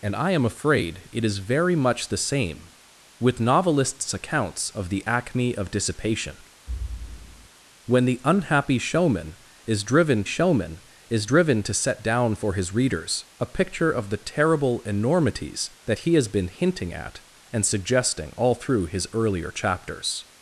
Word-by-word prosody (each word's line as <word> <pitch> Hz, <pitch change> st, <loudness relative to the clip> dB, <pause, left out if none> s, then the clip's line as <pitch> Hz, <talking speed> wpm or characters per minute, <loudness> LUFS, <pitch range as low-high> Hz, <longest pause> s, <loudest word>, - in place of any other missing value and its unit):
And 100 Hz, -1 st, -4 dB
I 180 Hz, +7 st, 0 dB
am 155 Hz, -9 st, +3 dB
afraid 105 Hz, -, 0 dB
it 115 Hz, -, -4 dB
is 105 Hz, -3 st, 0 dB
very 145 Hz, -, +1 dB
much 125 Hz, -6 st, +1 dB
the 100 Hz, -, -4 dB
same 100 Hz, -, -2 dB, 0.5 s
with 125 Hz, +1 st, +2 dB
novelists' 135 Hz, +1 st, +2 dB
accounts -, -, -2 dB
of 100 Hz, -4 st, -7 dB
the 95 Hz, 0 st, -4 dB
acme 120 Hz, +1 st, -1 dB
of 100 Hz, -3 st, -6 dB
dissipation, 105 Hz, +2 st, -3 dB, 1.5 s
when 125 Hz, +1 st, +4 dB
the 125 Hz, -1 st, 0 dB
unhappy 145 Hz, -6 st, +3 dB
showman 160 Hz, -, 0 dB, 0.3 s
is 110 Hz, -2 st, 0 dB
driven 135 Hz, -, +3 dB
showman 155 Hz, -, 0 dB, 0.3 s
is 115 Hz, -2 st, 0 dB
driven 140 Hz, -, +4 dB
to -, -, -4 dB
set -, -, 0 dB
down 115 Hz, 0 st, +2 dB
for 105 Hz, -1 st, -3 dB
his 95 Hz, -2 st, -3 dB
readers 100 Hz, -8 st, 0 dB
a -, -, -3 dB
picture 185 Hz, -4 st, 0 dB
of 115 Hz, -5 st, -5 dB
the 105 Hz, -, -2 dB
terrible 150 Hz, -3 st, +1 dB
enormities 120 Hz, -, 0 dB
that -, -, -1 dB
he 170 Hz, -, +2 dB
has 150 Hz, -6 st, +5 dB
been 100 Hz, -4 st, -2 dB
hinting 95 Hz, -, -3 dB
at 85 Hz, -2 st, -11 dB, 0.3 s
and 110 Hz, -3 st, 0 dB
suggesting 125 Hz, +5 st, +1 dB
all 120 Hz, 0 st, +3 dB
through 120 Hz, -5 st, -1 dB
his 90 Hz, 0 st, -3 dB
earlier 100 Hz, -6 st, -1 dB
chapters. -, -, -3 dB
120 Hz, 155 wpm, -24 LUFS, 100-140 Hz, 1.5 s, has